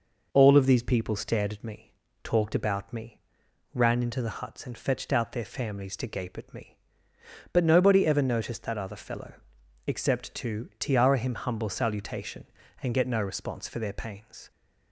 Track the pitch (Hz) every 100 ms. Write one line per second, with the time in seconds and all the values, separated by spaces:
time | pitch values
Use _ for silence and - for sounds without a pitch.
0 | _ _ _ 143 135 143 131 123 - 120
1 | 110 104 - 110 101 104 117 104 - _
2 | _ _ - 113 104 110 107 101 - 117
3 | 117 _ _ _ _ _ _ 127 117 120
4 | 120 127 113 - - - - 120 - 131
5 | - 127 113 120 107 - 113 101 98 -
6 | 107 98 90 - - 113 - _ _ _
7 | _ _ - - - 175 165 165 190 196
8 | 160 143 135 117 110 113 - 110 95 104
9 | - 110 - - - _ _ _ - 127
10 | - 120 - - 117 107 135 _ - 131
11 | 127 135 123 117 - 110 107 - 117 107
12 | - 110 - - - _ - _ 127 120
13 | 127 117 98 - - 90 - - 104 -
14 | 113 104 _ - - _ _ _ _